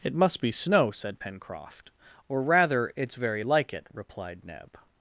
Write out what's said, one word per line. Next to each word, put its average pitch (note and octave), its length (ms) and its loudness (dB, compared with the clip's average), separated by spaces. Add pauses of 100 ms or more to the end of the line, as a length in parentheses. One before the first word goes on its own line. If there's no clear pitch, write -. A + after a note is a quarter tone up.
"It C#3+ 120 -4
must F3+ 260 2
be A#2+ 100 0
snow!" E3 380 2
said G2+ 300 -8
Pencroft. F#2 720 -14 (380)
"Or C3+ 120 -2
rather D3 540 4
it's C3+ 220 -6
very A2 260 -2
like C#3+ 320 2
it!" - 220 -10
replied F2+ 500 -12
Neb. - 320 -16 (240)